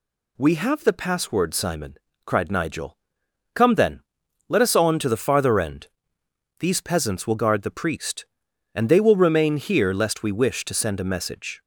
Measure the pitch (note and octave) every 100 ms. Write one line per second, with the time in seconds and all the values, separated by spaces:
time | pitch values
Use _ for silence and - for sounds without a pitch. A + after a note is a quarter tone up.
0 | _ _ _ - C#3+ E3 A3 D4+ - F3+
1 | F#3 F3+ - G#2 E2 - F#2 D#2 C#2+ C2+
2 | _ _ - A2 F2 F#2+ E2 D#2+ C#2+ _
3 | _ _ _ _ _ - B3 F3 F2+ C#2+
4 | _ _ _ _ _ F3+ B3 G3 E3+ D#3+
5 | C3+ A2+ - C#3+ B2+ G#2 D#2+ C#2+ - _
6 | _ _ _ _ _ _ E3+ F3+ - F3
7 | A2+ F#2 - A2 A2+ G#2+ G#2 - E3 C3
8 | - - - _ _ _ _ - A2+ F3
9 | A3 G3 F3 D#3 D#3 D3 - F3+ F#2 F#2+
10 | G#2+ - A2 G2 B2+ - - - A2+ G2
11 | F#2 F2+ - - - -